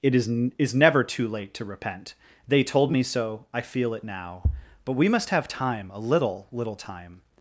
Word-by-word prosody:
It 135 Hz, -2 st, +3 dB
is 120 Hz, -3 st, +3 dB, 0.3 s
is 135 Hz, -4 st, +1 dB
never 145 Hz, -1 st, +7 dB
too 120 Hz, -1 st, -3 dB
late 105 Hz, -3 st, -8 dB
to 115 Hz, -, -8 dB
repent. 100 Hz, -1 st, -9 dB, 0.3 s
They 140 Hz, -1 st, +5 dB
told 140 Hz, +2 st, +3 dB
me 130 Hz, -3 st, +3 dB
so, 115 Hz, -4 st, -3 dB
I 120 Hz, -, -2 dB
feel 120 Hz, -1 st, -2 dB
it 110 Hz, -, -10 dB
now, 90 Hz, -4 st, -11 dB, 0.4 s
but 130 Hz, -, -3 dB
we 150 Hz, +8 st, +4 dB
must 235 Hz, -1 st, +2 dB
have 155 Hz, -5 st, +1 dB
time, 115 Hz, -7 st, -4 dB
a 100 Hz, -, -12 dB
little, 110 Hz, -, 0 dB
little 115 Hz, -4 st, -5 dB
time!" 90 Hz, -1 st, -14 dB
120 Hz, 205 wpm, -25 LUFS, 100-135 Hz, 0.4 s, never